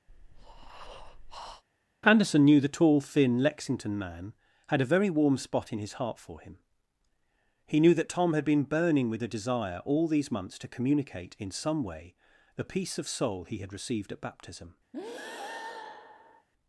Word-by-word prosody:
Anderson 205 -9 +7
knew 145 0 +9
the 140 - 0
tall, 150 -1 +4
thin, 135 -3 +2
Lexington 130 -6 -2
man 95 +2 -10 0.3
had 150 -3 +1
a 135 - -4
very 190 +4 +4
warm 150 -6 +2
spot 135 - -5
in 110 - -5
his 105 -1 -10
heart - - -6
for - - -18
him. - - -21 1.1
He 155 - +1
knew 170 +1 +8
that 165 - -3
Tom 175 -1 0
had 150 -1 0
been 145 -1 +2
burning 155 -4 +1
with 110 +1 -6
a 120 - -4
desire 110 -5 -5
all 155 +4 0
these 145 -2 -1
months 100 -5 -7
to - - -14
communicate 130 -8 -3
in 100 -4 -10
some 155 - -3
way 85 -1 -14 0.4
the - - -6
peace 185 -1 -6
of 170 - -6
soul 90 -3 -4
he 110 +4 -10
had 100 +1 -14
received 100 +1 -7
at - - -12
baptism. 85 +1 -14
135 Hz, 160 wpm, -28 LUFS, 105-155 Hz, 1.1 s, knew